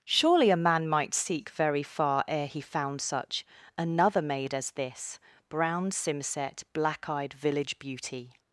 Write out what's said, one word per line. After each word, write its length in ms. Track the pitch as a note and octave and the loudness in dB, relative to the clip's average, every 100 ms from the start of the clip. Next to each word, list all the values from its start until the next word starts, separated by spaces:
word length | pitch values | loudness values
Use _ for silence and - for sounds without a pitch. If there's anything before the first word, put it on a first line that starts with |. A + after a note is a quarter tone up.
Surely 440 | - - D#4 F4 A#3 | 0 2 6 8 6
a 80 | F3 | 6
man 320 | E3+ E3 D#3+ | 4 2 2
might 240 | D3+ C#3+ | 0 0
seek 360 | - - D#3+ - | -2 -2 -4 -6
very 340 | - D#3 D3 | 0 2 2
far 400 | C#3+ - D3 C#3 - | -2 0 2 2 0
ere 200 | D#3 | -2
he 160 | C#3+ D3+ | -4 -8
found 400 | - D#3 C#3+ C#3 | -6 -4 -4 -4
such 440 | - C#3 - - - - - - | -4 -4 -4 -8 -10 -20 -14 -6
another 440 | E3 E3 G3 G3 | 0 4 4 4
maid 340 | D3+ C#3 C3+ | -2 -4 -2
as 160 | C3+ - | -4 -6
this 480 | - C3 - - - _ _ _ | -6 -6 -6 -14 -14 _ _ _
brown 420 | D#3 E3 F3 F#3+ | -2 0 0 -2
simset, 720 | - - D3 C3+ D3+ C#3 - - | -2 -4 -4 -4 -6 -6 -8 -8
black 360 | D#3 D#3 D3+ - | -2 -2 -2 -6
eyed 240 | C#3+ C#3+ | -4 -6
village 460 | C#3 D3 C#3+ C#3 - | -2 -2 0 -4 -6
beauty. 600 | C#3 B2+ - B2+ B2 _ _ | -10 -10 -10 -10 -12 _ _